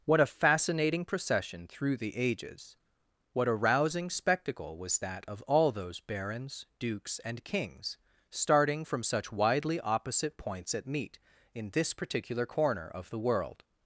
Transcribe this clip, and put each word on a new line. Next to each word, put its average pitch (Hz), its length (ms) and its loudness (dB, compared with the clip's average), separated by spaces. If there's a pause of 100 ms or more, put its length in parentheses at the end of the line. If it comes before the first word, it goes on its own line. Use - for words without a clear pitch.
What 156 140 6
a 147 60 8
fascinating 160 800 2
procession 92 600 -2
through 139 300 -2
the 110 200 -6
ages! - 580 -4 (580)
What 123 140 2
a 120 60 4
rousing 147 560 2
spectacle 135 680 -2
was 92 200 -2
that 92 300 -4
of 104 160 -8
all 151 280 4
those 90 280 -6
barons, 110 680 -6 (140)
dukes 110 400 -4
and 120 240 -8
kings, 98 540 -6 (340)
starting 147 520 2
from 127 200 -4
such - 280 -2
widely 135 480 2
opposite 110 580 -2
points 92 360 -6
at 113 140 -4
meet 135 320 -6 (340)
in 107 160 -8
this 160 240 0
particular 120 520 -2
corner 117 420 0
of 90 240 -10
the 117 80 -6
world! 107 440 0 (220)